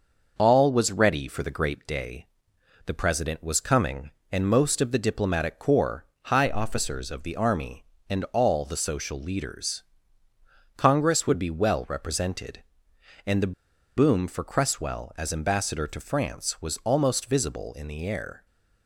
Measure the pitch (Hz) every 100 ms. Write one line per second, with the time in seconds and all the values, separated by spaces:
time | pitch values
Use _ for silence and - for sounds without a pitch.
0 | _ _ _ - 110 127 143 123 107 98
1 | 107 76 65 - 78 69 76 71 - 71
2 | 60 62 - _ _ _ _ _ - -
3 | 87 82 78 78 80 78 - 131 76 67
4 | 71 _ _ 95 95 117 147 - 127 123
5 | 107 - 101 85 80 - - 139 69 65
6 | _ _ - 123 139 104 107 113 - 65
7 | 62 67 85 82 117 92 64 - - _
8 | - 98 87 113 120 78 71 80 - 73
9 | - 71 76 95 73 - - - _ _
10 | _ _ _ _ - - _ - 135 147
11 | 151 156 - 95 87 80 107 78 64 73
12 | - 78 90 90 - - - _ _ _
13 | - - - 101 95 90 _ _ _ -
14 | 151 95 90 - 87 - 139 - 73 60
15 | 60 - 80 82 80 98 - 78 76 -
16 | - 147 92 55 - - 80 - 110 143
17 | 139 - - 135 76 60 53 64 76 76
18 | 90 92 53 - _ _ _ _